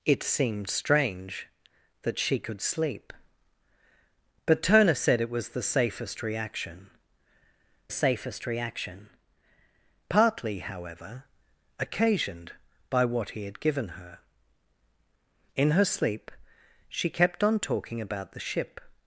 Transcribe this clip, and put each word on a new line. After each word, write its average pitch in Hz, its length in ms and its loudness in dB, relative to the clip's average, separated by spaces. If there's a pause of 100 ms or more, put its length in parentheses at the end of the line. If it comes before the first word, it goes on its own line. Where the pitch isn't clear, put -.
It, 143 200 2
seemed 107 440 0
strange 101 800 0 (540)
that 113 160 -2
she - 220 0
could 107 200 -8
sleep; - 540 -4 (1300)
but 160 160 4
Turner 202 320 6
said 120 260 2
it 117 80 0
was 120 200 -4
the 123 120 -4
safest - 640 -2
reaction 107 640 -6 (1000)
safest - 580 -2
reaction, 117 600 -6 (1000)
partly, 185 500 2
however, 90 680 -10 (540)
occasioned 123 720 0 (380)
by 127 160 4
what 120 240 -2
he 104 140 -6
had 101 160 -10
given 135 360 -2
her. 87 220 -14 (1400)
In 143 140 4
her 185 160 4
sleep - 440 -2 (560)
she - 220 -4
kept 175 340 2
on 214 160 4
talking 117 400 -2
about 98 340 -6
the - 80 -10
ship. - 380 -6 (280)